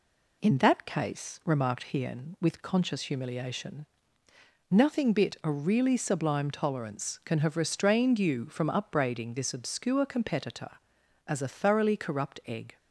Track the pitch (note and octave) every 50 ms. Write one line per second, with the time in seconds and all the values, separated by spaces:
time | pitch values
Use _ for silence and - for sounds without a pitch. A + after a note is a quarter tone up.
0 | _ _ _ _ _ _ _ _ - G#3+ C#3+ C3 - B3 F4+ - _ - - D#3
1 | A#2 G2+ - - - - - - _ - D#3 C#3+ C3+ B2 B2 - - - - C#3+
2 | B2 B2 A#2+ A#2+ B2+ D3+ F#3 _ F3+ E3 - - - - - F#3 F3 - D3+ C3+
3 | - - D3 C3 C3 B2 B2 B2 B2+ B2+ A#2+ - - - - C#3 D3+ _ _ _
4 | _ _ _ _ _ _ _ - - _ _ _ _ _ F3+ G#3 C4+ D4+ - -
5 | C#4+ A#3+ F#3+ G#3 F#3+ - - - - D#3+ D3 C#3+ C#3+ F3 G#3+ A#3+ B3+ C4 B3+ A3
6 | - - G3+ D#3 D#3+ D#3 D3 C#3+ C#3+ C#3+ - - - D3 C3+ B2+ A#2 G#2+ G2+ G#2+
7 | - - - - _ - E3+ D3+ D3 D#3+ - E3+ D#3+ - - - - G3+ G#3+ A#3
8 | B3 C4 B3 G#3 G3 E3 C3+ A#2+ A2+ D3+ - - E3 D3 - D#3 - _ - D#3
9 | C3+ B2 B2 A#2 A2+ A#2 A#2 C3+ C3 - - B2+ A#2 - - - - B3 C4 C#4
10 | C#4 - - B3 A3 - F3 C#3+ - B2 - - - - - - _ _ _ _
11 | _ _ _ _ _ - D3+ B2+ C#3 C3 - - - G3+ G#3 A3 G#3+ G#3+ G#3 G3+
12 | - - C#3+ C#3 C#3 - - - _ - A#2 A2+ A2+ A2+ - _ _ _